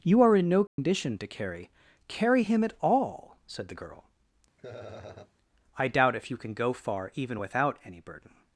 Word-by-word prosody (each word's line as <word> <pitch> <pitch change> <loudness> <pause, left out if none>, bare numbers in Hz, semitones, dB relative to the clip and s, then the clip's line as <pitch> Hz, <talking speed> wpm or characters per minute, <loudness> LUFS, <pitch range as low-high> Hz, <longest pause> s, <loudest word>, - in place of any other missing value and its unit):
"You 210 +8 +7
are 225 -3 +7
in 180 -3 +3
no 190 +3 +5
condition 160 - -3
to 105 - -10
carry 90 -5 -10 0.4
carry 245 +4 +2
him 225 -1 +2
at 225 - -2
all," 260 +3 0
said - - -11
the - - -15
girl. - - -18 1.6
"I 135 -1 0
doubt 130 -1 +3
if 110 - -11
you 125 - -7
can 110 -2 -11
go 120 +3 -1
far 95 -6 -7
even 125 -6 -7
without 125 +7 -1
any 90 -2 -18
burden." 85 - -20
135 Hz, 175 wpm, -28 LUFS, -, 1.6 s, You